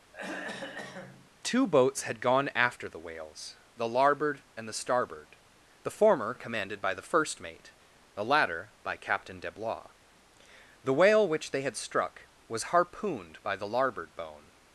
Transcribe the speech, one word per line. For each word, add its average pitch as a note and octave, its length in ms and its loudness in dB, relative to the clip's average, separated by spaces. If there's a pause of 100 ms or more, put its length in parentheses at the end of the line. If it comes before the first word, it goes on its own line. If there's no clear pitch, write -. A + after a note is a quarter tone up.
(1400)
Two B3+ 240 2
boats C3+ 360 6
had B2+ 180 -6
gone C3 340 4
after A#2 340 0
the E2+ 120 -12
whales D#2+ 560 -14 (180)
the A#2 140 -2
larboard C#3 540 2 (120)
and A2 140 -10
the G#2+ 40 -10
starboard, F2+ 640 -4 (460)
the - 80 -4
former C#3+ 440 4
commanded G#2+ 460 -6
by F#2+ 120 0
the F#2+ 100 -8
first - 380 0
mate, E2 320 -14 (420)
the G2+ 100 -4
latter A2 580 0
by F2+ 140 -4
Captain G2 440 -6
Deblois. F2+ 480 -8 (960)
The C3+ 100 0
whale G3+ 340 6
which - 260 -4
they C3+ 100 -2
had C3 120 -4
struck, - 540 -4 (180)
was A2+ 180 -6
harpooned D#3 760 0
by G2 140 -2
the G2+ 120 -8
larboard A2 460 -2
bone. D#2 380 -14 (220)